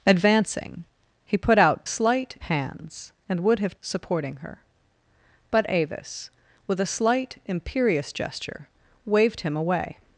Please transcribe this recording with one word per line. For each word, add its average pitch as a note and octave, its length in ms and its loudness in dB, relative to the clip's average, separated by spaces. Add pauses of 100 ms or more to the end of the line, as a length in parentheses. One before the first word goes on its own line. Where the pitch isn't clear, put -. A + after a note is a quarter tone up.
Advancing, F#3 760 2 (420)
he G#3 100 0
put A3 220 4
out D#3+ 280 4
slight B3 560 -2
hands, - 680 -6 (160)
and F3+ 120 -2
would G#3+ 180 2
have G3+ 220 -4
supporting D3 560 -6
her. - 260 -14 (880)
But A3 180 2
Avis, - 640 -4 (360)
with F#3+ 140 0
a G3 60 0
slight, B3 580 0
imperious F3+ 640 0
gesture, - 560 -8 (380)
waved G#3+ 360 2
him D3+ 140 -2
away. E3 440 -2 (180)